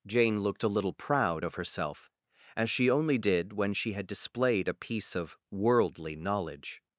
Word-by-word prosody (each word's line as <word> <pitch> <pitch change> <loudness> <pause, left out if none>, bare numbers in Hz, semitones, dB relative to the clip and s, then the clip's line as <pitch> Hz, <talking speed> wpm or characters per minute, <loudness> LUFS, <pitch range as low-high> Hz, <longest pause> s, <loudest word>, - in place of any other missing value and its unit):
Jane 110 0 +3
looked 100 +1 -2
a 110 - +3
little 100 -3 0
proud - - +1
of - - -4
herself, - - -4 0.5
as 115 0 0
she 125 +3 +4
only 145 -1 +3
did 100 -3 +1
when 100 0 0
she 110 +2 -1
had 100 -1 -6
displayed 115 +1 0
a - - +1
piece 110 -3 -3
of 85 -4 -5
worldly 100 -7 +2
knowledge. 80 -4 -5
100 Hz, 170 wpm, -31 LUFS, 95-115 Hz, 0.5 s, she